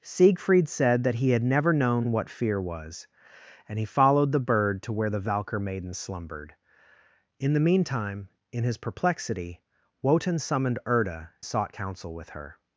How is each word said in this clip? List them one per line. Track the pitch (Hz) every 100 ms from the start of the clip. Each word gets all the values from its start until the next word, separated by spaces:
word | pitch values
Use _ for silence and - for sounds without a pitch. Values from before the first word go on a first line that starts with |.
Siegfried | - - 180 180 - 185 160
said | - 127 123
that | 127
he | 117 131
had | 120
never | 120 139 160
known | 156 127 120 120
what | 110 -
fear | - 113 101
was, | 90 82 78 80 - _ - - - - -
and | 107
he |
followed | 110 - 135 143 143
the | 139
bird | 127 113 104 98
to | -
where | 107 107
the | 104
Valkyr | 101 104 101 107
maiden | 98 95 90
slumbered. | 87 - 90 82 78 76 - _ _ _ _ _ _ _ _
In | 139
the | 151
meantime, | 160 190 180 131 101 101 98 _ _
in | 120
his | 120 113
perplexity, | 117 - 180 165 - 92 87 87 _ _ _ _
Wotan | 131 160 180 165
summoned | - 139 131 117 -
Erda | 120 98 82 80 _
sought | - 117 104
counsel | - 98 92 87
with | 82 80
her. | 78 71 - _